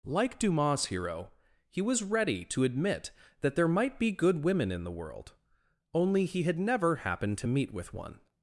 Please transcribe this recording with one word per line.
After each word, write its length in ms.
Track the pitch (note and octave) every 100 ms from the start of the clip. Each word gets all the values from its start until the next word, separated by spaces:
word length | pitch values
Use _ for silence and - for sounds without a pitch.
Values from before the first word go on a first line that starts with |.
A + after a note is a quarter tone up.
Like 360 | - D#3+ B3 -
Dumas' 460 | G#3+ D#3+ D3 C#3
hero, 460 | - F#2 F2 E2 F2+ _ _ _ _
he 120 | -
was 200 | G#3 B3
ready 420 | G3 A3 G#3+ F#2+
to 180 | - -
admit 480 | C3 B2 G3 A2+ - - - _
that 140 | C#3+
there 120 | E3+ E3+
might 320 | F3 C4 -
be 120 | A3+
good 320 | F#3+ E3+ E3
women 280 | D#3 F#3+ G2
in 120 | F2
the 80 | F2
world, 440 | E2+ D#2+ A1 - _ _ _ _ _ _
only 320 | E3 F#3 G3
he 180 | F3+ F#3
had 140 | E3 E3
never 400 | G3+ B3 E3+ D3+
happened 400 | F#2+ F2 G#2 G#2
to 80 |
meet 280 | A#2 C3+ A#2+
with 200 | G2 -
one. 280 | F2+ D#2+ D2 _ _